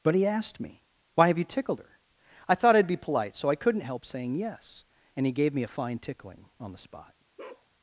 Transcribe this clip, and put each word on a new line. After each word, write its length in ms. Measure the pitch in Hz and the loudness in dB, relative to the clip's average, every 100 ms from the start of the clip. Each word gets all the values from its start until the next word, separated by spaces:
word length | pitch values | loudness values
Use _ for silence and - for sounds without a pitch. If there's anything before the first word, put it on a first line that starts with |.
But 120 | 156 | 4
he 100 | 185 | 2
asked 340 | 196 214 208 - | 2 0 -6 -10
me, 240 | - - _ _ _ | -14 -14 _ _ _
'Why, 120 | - 170 | 4 4
have 100 | 165 | 4
you 60 | |
tickled 360 | 170 - 262 151 | 0 -4 -4 -6
her?' 220 | - _ _ _ _ - - | -8 _ _ _ _ -18 0
I 80 | 180 | 4
thought 200 | 240 220 | 8 6
I'd 120 | 180 | 4
be 100 | 180 | -2
polite, 380 | - 135 104 - | -2 -2 -2 -2
so 140 | 143 | -2
I 60 | 151 | 2
couldn't 260 | 233 214 | 0 0
help 220 | 123 127 | -6 -10
saying, 320 | - 131 123 143 | -10 -8 -6 -4
'Yes,' 480 | 220 151 - - _ _ _ - | -6 -10 -20 -20 _ _ _ -2
and 80 | |
he 60 | 135 | -2
gave 240 | 127 147 | 2 0
me 80 | 139 | 0
a 40 | 117 | -6
fine 320 | - 120 120 | -6 -6 -6
tickling 500 | - 135 98 87 92 _ | -10 -12 -16 -20 -20 _
on 140 | 107 | -14
the 40 | 92 | -14
spot. 380 | - 80 80 _ _ - - - _ _ | -18 -20 -20 _ _ -20 -20 -20 _ _